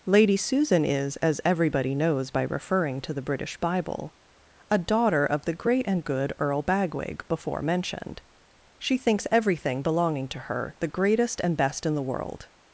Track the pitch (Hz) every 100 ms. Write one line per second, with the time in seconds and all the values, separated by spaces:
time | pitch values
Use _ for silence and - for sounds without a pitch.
0 | - 202 214 196 - 269 302 175 147 139
1 | 139 - 165 151 170 170 165 151 131 139
2 | 160 139 135 135 131 139 - 190 156 131
3 | - 139 135 139 143 - 170 185 - -
4 | 151 _ _ _ - - - 208 165 214
5 | 233 156 143 147 - 160 233 262 220 185
6 | 156 135 139 - 147 143 151 196 180 143
7 | - - - 165 - - 147 180 180 -
8 | - - - _ _ _ _ _ - 254
9 | - 208 - 233 214 165 147 127 143 165
10 | 170 147 131 - - 120 117 - 160 180
11 | 196 220 240 - 175 151 139 - 160 151
12 | 135 123 - - - _ _